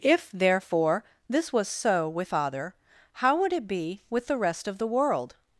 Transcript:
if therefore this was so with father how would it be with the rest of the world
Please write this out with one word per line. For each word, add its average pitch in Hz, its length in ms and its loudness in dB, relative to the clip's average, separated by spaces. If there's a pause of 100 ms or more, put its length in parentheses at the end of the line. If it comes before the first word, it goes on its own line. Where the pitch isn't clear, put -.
if 311 280 2
therefore 185 720 2 (260)
this 311 240 -2
was 214 140 2
so 175 420 0
with 170 200 -6
father 147 500 -4 (420)
how 277 260 2
would 381 120 0
it 262 140 -4
be 185 420 -6
with 240 200 -4
the 277 100 0
rest 175 300 -2
of 196 100 -8
the 226 80 -2
world 226 480 0 (240)